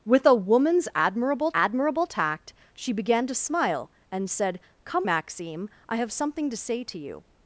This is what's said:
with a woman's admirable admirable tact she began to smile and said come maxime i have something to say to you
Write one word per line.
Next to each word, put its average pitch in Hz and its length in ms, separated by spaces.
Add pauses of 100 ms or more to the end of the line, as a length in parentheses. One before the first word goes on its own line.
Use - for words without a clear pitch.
with 254 220
a 277 80
woman's 254 600
admirable 240 600
admirable 262 520
tact - 480 (200)
she - 200
began 233 340
to 262 60
smile 214 580 (180)
and 190 200
said 190 320 (240)
come 359 240
maxime 170 680 (200)
i 226 80
have 233 160
something 294 360
to 226 80
say 240 280
to - 120
you 113 280 (200)